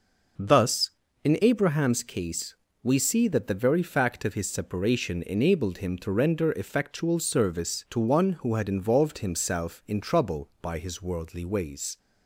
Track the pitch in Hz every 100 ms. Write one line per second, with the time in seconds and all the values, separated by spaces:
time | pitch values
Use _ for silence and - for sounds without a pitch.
0 | _ _ _ - 101 139 120 - - _
1 | _ _ 147 151 226 214 190 147 135 117
2 | - - 85 82 - - _ _ 117 135
3 | - 226 233 139 - 98 123 170 175 143
4 | 123 - 107 101 98 - 90 92 101 123
5 | - 87 - 98 151 190 104 87 92 87
6 | - 98 151 156 160 - - 143 - -
7 | 165 170 - 139 98 85 82 - - 120
8 | 113 147 190 160 123 110 104 98 95 127
9 | 151 - 95 85 - 87 85 - - 104
10 | - 170 104 73 - _ 87 85 90 82
11 | 90 85 82 87 87 104 80 69 - -
12 | _ _